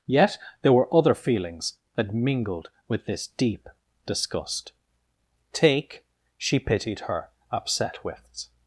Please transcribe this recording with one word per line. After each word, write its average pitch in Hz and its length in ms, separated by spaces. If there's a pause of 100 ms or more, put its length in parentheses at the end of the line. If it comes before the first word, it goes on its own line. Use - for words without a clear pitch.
Yet 147 320 (240)
there 135 120
were 123 200
other 156 220
feelings 87 580 (220)
that 101 180
mingled 113 560 (180)
with 113 180
this - 220 (100)
deep 113 300 (380)
disgust; - 680 (800)
take - 520 (340)
she - 220
pitied 104 420
her - 280 (220)
upset - 520
wits. - 460 (160)